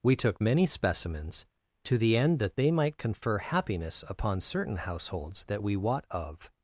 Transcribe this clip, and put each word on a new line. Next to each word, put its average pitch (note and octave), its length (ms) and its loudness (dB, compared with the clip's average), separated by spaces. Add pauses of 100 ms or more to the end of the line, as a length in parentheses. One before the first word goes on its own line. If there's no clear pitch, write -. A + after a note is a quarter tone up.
We C3 120 6
took A2+ 260 0
many C3+ 240 4
specimens, E2 800 -2 (380)
to B2+ 140 2
the A2+ 200 4
end D3 220 4
that G#2 160 -2
they C#3+ 160 2
might D3+ 260 0
confer A2 400 -2
happiness F#2+ 720 -2
upon F#2+ 320 -2
certain - 360 -4
households E2+ 680 -6
that G#2 180 -4
we G2+ 140 0
wot A2+ 340 -2
of. D#2 400 -8 (140)